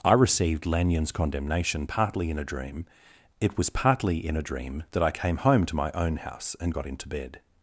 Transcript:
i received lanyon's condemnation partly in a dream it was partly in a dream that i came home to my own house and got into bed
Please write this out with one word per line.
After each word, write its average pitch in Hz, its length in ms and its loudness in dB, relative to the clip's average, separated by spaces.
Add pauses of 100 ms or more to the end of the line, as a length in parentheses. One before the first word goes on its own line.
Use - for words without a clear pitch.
i 95 100 8
received 90 520 4
lanyon's 85 460 2
condemnation 76 720 -2
partly 95 480 -2
in 76 80 -4
a 73 60 -4
dream 71 420 -8 (540)
it 107 160 0
was - 120 0
partly 104 560 0
in 80 120 -2
a 78 60 -2
dream 67 500 -8
that 87 100 2
i 80 80 4
came 87 280 -2
home 131 280 4
to 80 100 -6
my 73 140 -2
own 82 260 -2
house - 460 -10
and 82 140 -2
got 69 140 -6
into 67 220 -10
bed 67 320 -8 (220)